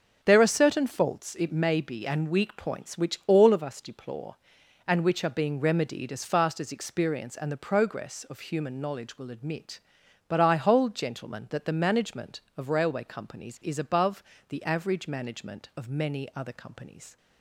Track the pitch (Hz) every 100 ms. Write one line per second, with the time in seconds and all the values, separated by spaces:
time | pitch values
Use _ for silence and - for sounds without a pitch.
0 | _ _ - 208 226 - 294 302 269 -
1 | 147 - - - 170 160 160 160 151 117
2 | 120 151 156 185 214 - - - - -
3 | 170 - - 196 220 196 147 - - -
4 | - 135 - - _ _ _ _ - 175
5 | 170 175 170 147 151 143 151 165 156 -
6 | 127 131 - 180 160 - 147 131 - -
7 | 165 139 120 - 147 143 - 202 220 -
8 | 139 - - 135 - 160 147 131 147 139
9 | 117 - 127 117 143 156 - - _ _
10 | _ _ _ 165 165 160 190 247 254 -
11 | 131 117 113 107 120 147 - 160 175 226
12 | 208 127 - - _ - 131 156 165 131
13 | 120 - 107 107 110 - - 147 147 175
14 | 190 202 _ - _ 143 - 165 190 190
15 | - 139 120 113 104 101 - - 117 143
16 | 151 139 135 - 127 - - 117 - -
17 | - _ _ _